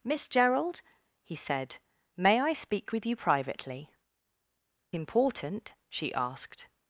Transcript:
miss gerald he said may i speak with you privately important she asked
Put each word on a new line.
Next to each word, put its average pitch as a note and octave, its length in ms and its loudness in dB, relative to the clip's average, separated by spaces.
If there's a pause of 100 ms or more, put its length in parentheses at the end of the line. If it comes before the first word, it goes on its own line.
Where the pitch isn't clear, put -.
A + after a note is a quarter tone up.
miss C#4+ 240 -2
gerald B3+ 540 2 (400)
he - 140 -10
said C3+ 420 -4 (400)
may G3+ 240 6
i D#4 120 0
speak - 420 -2
with A3+ 120 -2
you A#3 120 0
privately C3+ 760 -2 (1000)
important G3 800 0 (160)
she - 240 -6
asked - 540 -6 (200)